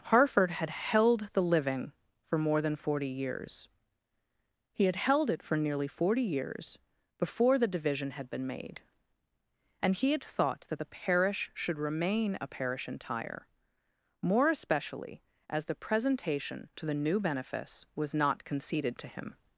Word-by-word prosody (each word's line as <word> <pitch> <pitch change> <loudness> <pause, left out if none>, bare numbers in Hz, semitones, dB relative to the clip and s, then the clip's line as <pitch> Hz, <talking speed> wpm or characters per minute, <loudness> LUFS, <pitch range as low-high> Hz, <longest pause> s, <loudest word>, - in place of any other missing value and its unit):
Harford 225 -7 +7
had 160 -2 -3
held 215 +5 +4
the 190 - +3
living 145 -6 +1 0.3
for 165 - 0
more 155 0 +3
than 155 -1 0
forty 145 -2 -2
years; 130 0 -6 1.0
he 200 - +3
had 185 -1 +2
held 275 +9 +3
it 160 - -1
for 155 - -1
nearly 145 -2 0
forty 185 - +1
years 145 - -3 0.4
before 255 +3 +4
the 235 - +4
division 145 -7 -2
had 135 -3 -9
been 130 - -4
made, 130 - -8 1.0
and 190 0 +3
he 270 +6 +3
had 305 - 0
thought - - -1
that - - -4
the - - -6
parish 190 +1 +1
should 170 -3 -2
remain 180 +8 0
a 140 - -6
parish 130 -1 -4
entire, - - -6 0.7
more 250 - +5
especially 315 - -3 0.3
as 155 0 -2
the 160 - -3
presentation 220 - -1
to - - -10
the 150 -1 -1
new 150 +7 +1
benefice 150 -11 -4
was 150 0 -3
not 145 -2 +2
conceded 140 -3 -3
to - - -9
him. - - -11
160 Hz, 155 wpm, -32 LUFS, 145-210 Hz, 1.0 s, Harford